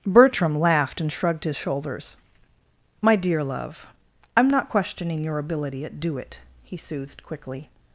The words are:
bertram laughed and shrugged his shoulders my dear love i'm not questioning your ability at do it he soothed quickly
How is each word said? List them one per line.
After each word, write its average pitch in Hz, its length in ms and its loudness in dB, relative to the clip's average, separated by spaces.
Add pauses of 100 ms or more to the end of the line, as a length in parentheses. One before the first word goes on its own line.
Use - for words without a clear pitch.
bertram 185 540 6
laughed 156 400 0
and 156 120 -2
shrugged 170 320 -2
his 151 140 -4
shoulders 143 600 -6 (840)
my 220 140 6
dear 175 280 0
love 131 440 -8 (500)
i'm 254 120 6
not 277 220 0
questioning 170 540 -2
your 156 160 -2
ability 147 460 -4
at 147 140 -12
do 151 200 -2
it - 220 -12 (240)
he 175 120 -10
soothed 139 480 -10
quickly 135 460 -10 (240)